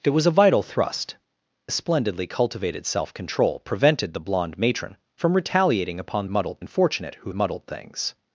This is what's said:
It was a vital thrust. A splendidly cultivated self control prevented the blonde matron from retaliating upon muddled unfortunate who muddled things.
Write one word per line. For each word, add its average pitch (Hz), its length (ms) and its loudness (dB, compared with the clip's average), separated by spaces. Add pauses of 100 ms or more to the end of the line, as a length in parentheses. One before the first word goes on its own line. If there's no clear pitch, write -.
It 143 140 2
was 156 80 2
a 170 60 6
vital 160 320 6
thrust. - 540 -4 (480)
A - 60 -10
splendidly 104 560 -2
cultivated 95 580 -2
self - 280 -4
control 95 460 0
prevented 110 540 2
the 85 60 -6
blonde 87 380 -2
matron 101 400 -2 (180)
from 170 200 0
retaliating 135 640 2
upon 101 280 -4
muddled 92 360 -2
unfortunate 90 580 -2
who 95 160 -10
muddled 92 360 -2
things. - 480 -10 (180)